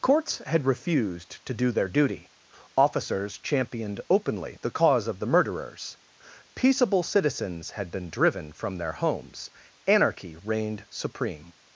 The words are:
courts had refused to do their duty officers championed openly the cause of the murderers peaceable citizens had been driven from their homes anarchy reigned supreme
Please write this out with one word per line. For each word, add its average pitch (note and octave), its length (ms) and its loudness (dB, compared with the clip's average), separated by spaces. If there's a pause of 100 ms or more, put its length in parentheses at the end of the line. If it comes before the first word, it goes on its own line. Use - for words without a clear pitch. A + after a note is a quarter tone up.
courts D#4 460 2
had C#3+ 180 0
refused B2 800 0
to C3 80 -4
do B2 180 2
their G2+ 160 2
duty G#2 440 0 (440)
officers A2 640 2
championed A2+ 720 -2
openly G#2+ 520 0
the B2+ 100 -2
cause C3+ 360 4
of G2 120 -4
the G#2 80 -2
murderers G#2 680 0 (600)
peaceable A3 480 2
citizens G#2+ 680 0
had F#2 220 -6
been F2+ 180 -6
driven G2 420 0
from F#2+ 260 -6
their E2 160 -4
homes E2+ 580 -4 (340)
anarchy B2 500 2
reigned G#2+ 540 -4
supreme F2 640 -6 (220)